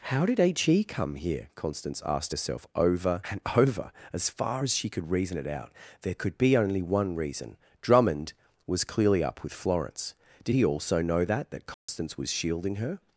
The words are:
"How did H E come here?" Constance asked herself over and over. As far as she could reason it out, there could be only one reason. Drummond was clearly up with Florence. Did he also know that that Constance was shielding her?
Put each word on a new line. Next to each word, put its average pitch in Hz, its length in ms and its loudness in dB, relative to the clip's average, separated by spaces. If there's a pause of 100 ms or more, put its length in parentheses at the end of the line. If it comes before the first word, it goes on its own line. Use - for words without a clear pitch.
"How 135 200 0
did 240 140 2
H 180 280 4
E 180 160 6
come 73 300 -2
here?" 71 400 -4
Constance - 500 -6
asked 73 300 -2
herself 71 420 -6
over 90 480 2 (100)
and 101 100 -6 (160)
over. 120 340 2 (220)
As 90 160 -4
far 120 360 -4
as 131 120 -2
she - 160 -4
could 82 200 -6
reason 92 280 0
it 69 100 -6
out, 69 240 -8 (300)
there 92 120 -4
could - 240 -4
be 131 200 6
only 98 240 2
one 92 340 0
reason. 69 400 -6 (240)
Drummond 98 540 4 (320)
was 90 180 -2
clearly 101 400 4
up - 180 -4
with - 120 -8
Florence. - 600 -4 (300)
Did 123 120 0
he 127 120 4
also 76 380 0
know 85 220 2
that 107 260 -4
that - 160 -14
Constance - 500 -10
was 69 140 -6
shielding 87 460 -4
her? 139 220 -6 (180)